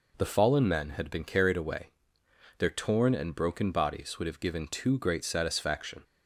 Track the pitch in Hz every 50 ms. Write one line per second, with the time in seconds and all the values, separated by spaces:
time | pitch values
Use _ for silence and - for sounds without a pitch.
0 | _ _ _ - 95 - - 101 104 120 139 147 131 98 85 76 73 76 76 -
1 | 82 76 - 82 85 - - 98 95 92 90 87 78 78 78 - - - _ _
2 | _ _ _ _ _ _ _ _ - - _ _ 87 85 - - - - 107 110
3 | 120 127 127 76 73 85 76 - 85 85 82 - 110 98 85 87 78 73 73 73
4 | - - - - 87 82 76 - - 90 80 82 78 - - - - 127 135 127
5 | - 90 85 82 - - - 85 82 80 - - - 76 76 - - - - 78
6 | - _ _ _ _